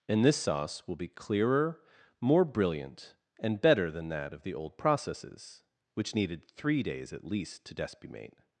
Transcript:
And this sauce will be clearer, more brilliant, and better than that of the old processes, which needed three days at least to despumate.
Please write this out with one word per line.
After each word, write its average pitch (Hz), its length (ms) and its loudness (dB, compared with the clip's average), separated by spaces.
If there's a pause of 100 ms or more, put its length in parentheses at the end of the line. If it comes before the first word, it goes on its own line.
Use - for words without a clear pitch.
And 110 180 4
this 147 120 8
sauce 76 500 -2
will 90 80 -4
be 85 120 -8
clearer, 131 720 0 (380)
more 151 260 4
brilliant, 82 680 -2 (240)
and 110 220 -2
better 113 300 6
than 82 180 -6
that 71 240 -6
of 78 100 -16
the 92 100 -6
old 78 240 -8
processes, - 880 -4 (300)
which - 220 -4
needed 87 300 -2
three 147 380 -2
days 67 280 -6
at 76 120 -12
least 90 420 -6
to 80 100 -16
despumate. 55 580 -10 (260)